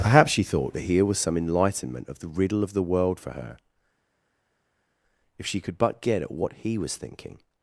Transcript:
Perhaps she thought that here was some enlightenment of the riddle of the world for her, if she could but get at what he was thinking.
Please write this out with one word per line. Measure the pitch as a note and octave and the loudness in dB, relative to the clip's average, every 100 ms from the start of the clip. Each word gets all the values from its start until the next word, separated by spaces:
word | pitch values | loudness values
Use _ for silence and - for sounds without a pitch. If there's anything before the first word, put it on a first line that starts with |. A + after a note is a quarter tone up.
Perhaps | G#2 C#3 D3 | 8 6 6
she | - | 2
thought | F#2+ D#2+ C2 | 0 0 -2
that | D#2 E2+ | -6 2
here | F2+ | 2
was | G2+ G2 | 4 2
some | - E2+ | -2 -2
enlightenment | E2 F2 G2 - B1+ B1 - | 0 2 2 0 -8 -10 -12
of | C#2+ | -12
the | E2+ | -8
riddle | D#2+ F#2+ G#2 | 0 0 2
of | G2+ | 0
the | G2+ | -2
world | F2 F2+ F#2 F2+ | 0 0 0 -2
for | - | -8
her, | B1+ A#1 - _ _ _ _ _ _ _ _ _ _ _ _ _ _ _ _ _ - | -10 -12 -16 _ _ _ _ _ _ _ _ _ _ _ _ _ _ _ _ _ -12
if | - | -6
she | G2 | -6
could | - E2+ | -6 0
but | A#2 - | 0 0
get | A#2+ G#2 | 0 0
at | D2+ | -2
what | D2+ F2+ - | -6 -6 -6
he | A2 A2 | -6 -4
was | D2+ - | -4 -8
thinking. | - - - - _ _ | -12 -14 -18 -20 _ _